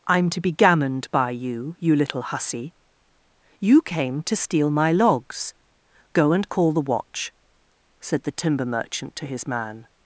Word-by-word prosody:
"'I'm 180 -1 +4
to 180 - -3
be 185 +1 0
gammoned 145 -6 +4
by 130 -3 +2
you, 125 +5 -7
you 165 -4 +3
little 145 -3 0
hussy! 125 +4 -5 0.9
You 250 +10 +7
came 150 - -4
to 220 - -1
steal 155 -8 +1
my 155 +2 +3
logs. 205 +8 +1 0.6
Go 160 -2 +4
and 195 +4 0
call 170 -4 +2
the 160 +1 +1
watch,' 125 -6 -4 0.7
said - - -3
the - - -4
timber 145 -6 -1
merchant 120 -2 -5
to 155 - -7
his 135 -2 -8
man." 115 -3 -6
150 Hz, 160 wpm, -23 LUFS, 125-170 Hz, 0.9 s, You